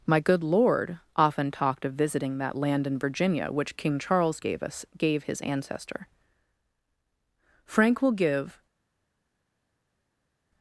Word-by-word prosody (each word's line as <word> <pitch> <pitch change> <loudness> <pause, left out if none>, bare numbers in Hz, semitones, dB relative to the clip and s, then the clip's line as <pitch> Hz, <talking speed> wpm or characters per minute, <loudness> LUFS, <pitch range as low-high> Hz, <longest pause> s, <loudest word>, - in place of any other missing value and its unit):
My 160 -1 +5
good 180 +2 +3
lord 175 0 +3 0.2
often 150 -2 +3
talked 135 -1 -2
of 135 - -4
visiting 140 -2 -1
that 135 - -4
land 140 0 0
in 135 -1 -2
Virginia 140 +5 -1
which 145 0 -3
King 145 -3 -1
Charles 165 -1 +1
gave - - -5
us - - -8
gave 155 -4 0
his - - -6
ancestor. 140 0 -6 1.6
Frank 220 +1 +4
will 270 -1 +4
give 155 -10 -1
150 Hz, 125 wpm, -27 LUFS, 140-175 Hz, 1.6 s, My